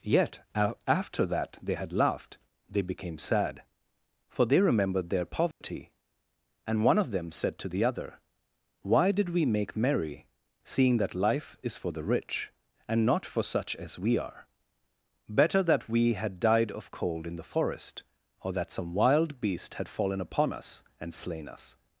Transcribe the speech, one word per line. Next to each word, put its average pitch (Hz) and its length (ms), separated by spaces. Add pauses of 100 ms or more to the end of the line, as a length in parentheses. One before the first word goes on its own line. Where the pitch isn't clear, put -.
Yet, 143 380 (160)
after 113 680
that 85 360
they 95 140
had 85 180
laughed 107 440 (320)
they 101 120
became 87 360
sad, 95 460 (680)
for - 160
they 135 160
remembered 98 480
their 90 160
poverty, - 680 (760)
and 110 200
one 147 120
of 165 140
them 87 180
said 90 300
to 95 100
the 92 140
other, 92 360 (640)
'Why 131 300
did 185 180
we 170 160
make 107 300
merry, 104 520 (360)
seeing 127 340
that 101 160
life 110 480
is 117 140
for 90 160
the 78 120
rich, - 480 (360)
and 113 180
not 147 200
for - 180
such - 320
as 87 240
we 107 180
are? - 300 (800)
Better 147 360
that 160 260
we 117 240
had 95 260
died 113 320
of - 200
cold 82 360
in 85 80
the 82 160
forest, - 520 (380)
or 98 120
that 90 180
some 87 220
wild 135 480
beast 95 340
had - 140
fallen 98 320
upon 135 320
us - 280 (180)
and 87 140
slain 80 360
us. - 260 (240)